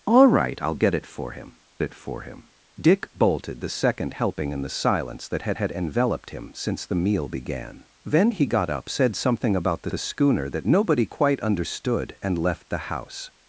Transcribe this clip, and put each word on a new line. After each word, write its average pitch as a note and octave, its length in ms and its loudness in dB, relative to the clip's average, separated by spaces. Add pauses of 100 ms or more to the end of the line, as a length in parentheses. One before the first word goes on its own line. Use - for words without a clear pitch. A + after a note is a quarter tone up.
"All B3 200 10
right, D#2+ 340 4
I'll D#2 140 0
get G2 200 4
it D2+ 100 -2
for B1+ 260 -8
him A1+ 260 -16 (260)
it C#2+ 100 -2
for A#1 280 -8
him." - 280 -16 (300)
Dick F#3 360 4
bolted D2+ 460 0
the - 80 -6
second G#2+ 440 -2
helping E2+ 400 -2
in C#2 120 -4
the C2+ 60 -6
silence C#2+ 600 -2
that E2+ 140 -4
had G2+ 160 -4
had G2+ 160 -2
enveloped F2+ 580 -2
him A#1 240 -10
since - 320 -6
the G2 100 -4
meal F2 320 0
began. B1+ 560 -8 (220)
Then E3+ 260 4
he D#3+ 140 0
got G#2 240 0
up, C#2+ 200 -6
said A#2+ 260 0
something A#2 400 0
about F2 260 0
the E2+ 100 -4
the E2+ 100 -4
schooner G2 520 0
that D2 160 -4
nobody D#3 400 2
quite C#3+ 340 0
understood, G2 840 -2
and F#2 160 0
left E2+ 320 -2
the E2 200 -6
house. - 400 -10 (180)